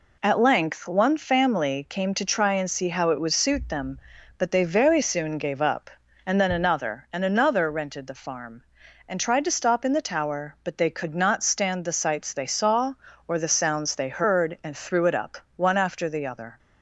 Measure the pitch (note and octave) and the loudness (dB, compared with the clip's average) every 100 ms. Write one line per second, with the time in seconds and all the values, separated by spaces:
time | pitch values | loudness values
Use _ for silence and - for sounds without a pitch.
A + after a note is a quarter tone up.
0 | _ _ G3+ G3+ B3 A3+ D#3+ - - F3+ | _ _ 2 4 4 4 2 -4 -2 2
1 | A#3+ D#4 - C4 C4 G3+ C#3+ C3+ C#3+ G3 | 2 2 2 2 4 2 0 -2 -6 -4
2 | F#3+ G3 G3 - G3+ G3 F#3 - F3+ E3+ | -2 -2 -2 0 2 2 -2 -2 -2 0
3 | E3+ D3+ D#3+ D#3 C4+ C#4+ - D3+ C3+ C3+ | 2 2 0 0 0 -2 -2 -6 -6 -10
4 | - - - - F3+ F#3 F3 G3 C#4+ E4 | -16 -20 -20 -6 0 2 2 4 4 4
5 | - F3+ D#3 D#3 D3 C3+ D3 - - - | 2 -2 -2 -4 -4 0 0 0 -8 -20
6 | _ _ - G3 F#3+ F3 F3+ D#3 A#2+ A#2 | _ _ -2 2 2 2 2 2 -2 -8
7 | - F3 F#3+ G#3 D4 A3 D#3+ D#3 D3 C#3+ | -8 -4 0 2 4 2 0 -2 -6 -10
8 | C3+ C3 - B2+ A#2+ A#2 _ _ - - | -12 -12 -12 -12 -12 -16 _ _ -20 -20
9 | - F#3 - B3+ D#4+ - A#3 A#3 C4 D4+ | -12 -6 0 0 0 0 0 2 2 0
10 | - E3+ D3+ D3 D3 - F3 - E3 - | 0 -2 -2 -4 -8 -8 -10 0 -2 0
11 | E3 D#3+ F#3+ A3 - - G3 F#3 E3+ - | -6 0 2 2 -2 0 0 -2 -4 -2
12 | D#3+ D3+ - - C3 - G#3+ A3+ C4 C4+ | 0 -2 -4 -8 -4 0 2 2 0 -6
13 | - - - E3+ D#3+ - E3 D3+ D3+ - | -20 -20 -6 -4 0 0 0 0 -2 -4
14 | C3 - G#3 F#3 E3 - D#3+ C#3 - F3+ | -6 0 2 2 0 -4 -12 -12 -2 2
15 | F3 C#3+ G#2+ - _ - F#3 G3 F#3 - | 2 0 -4 -14 _ 0 2 2 0 -2
16 | E3+ D3+ C#3 A#2+ A2+ - _ _ | -4 -4 -6 -8 -14 -18 _ _